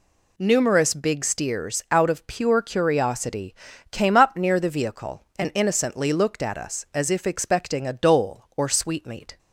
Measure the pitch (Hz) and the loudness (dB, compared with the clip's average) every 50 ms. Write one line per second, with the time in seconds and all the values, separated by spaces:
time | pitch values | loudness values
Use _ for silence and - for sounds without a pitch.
0 | _ _ _ _ _ _ _ _ 190 202 226 254 254 233 202 175 156 156 - 147 | _ _ _ _ _ _ _ _ 2 4 4 4 4 4 4 4 4 2 -2 -2
1 | 139 156 156 143 139 - - - 151 131 117 101 80 98 - - - _ 165 165 | -2 -2 -2 0 -2 -4 -4 -2 -2 -4 -2 -4 -6 -6 -8 -8 -4 _ 2 4
2 | 165 165 160 - _ - - - 233 233 233 226 220 - - 190 175 165 151 143 | 4 4 0 -4 _ -16 -8 -2 0 2 2 2 0 -2 -2 0 0 2 2 2
3 | 131 123 120 - - 120 113 104 95 92 _ _ - - - - _ _ - - | 0 0 -2 -4 -6 -6 -6 -8 -10 -10 _ _ -20 -20 -20 -20 _ _ -4 0
4 | 214 190 202 233 262 - - 170 180 185 185 180 170 170 147 151 123 110 - - | 0 4 6 6 6 6 4 -2 0 2 2 2 0 -2 -2 -2 -4 -4 -6 -8
5 | - 71 64 - _ _ _ - 160 151 - 202 208 202 180 - - 123 - 123 | -12 -12 -12 -12 _ _ _ -6 -6 -4 -2 0 0 0 0 -2 -4 -4 -4 -4
6 | 143 143 151 165 202 220 - - 139 110 101 71 60 - - - - _ - 147 | -2 -2 2 2 0 -2 -2 -6 -6 -6 -6 -8 -10 -10 -10 -12 -12 _ -4 -4
7 | 143 143 185 180 - 196 170 - - _ 185 175 - - 160 135 135 131 131 123 | -2 -2 -2 -2 -2 -6 -6 -6 -2 _ -2 -2 0 -4 -6 -4 -4 -6 -6 0
8 | - 160 165 139 104 95 - - _ _ _ - 143 135 - - - 165 165 - | 4 4 4 4 2 -2 -8 -16 _ _ _ -4 -2 -2 -2 -2 -2 -4 -8 -8
9 | _ 123 113 - - - - _ _ _ | _ -12 -14 -14 -16 -20 -20 _ _ _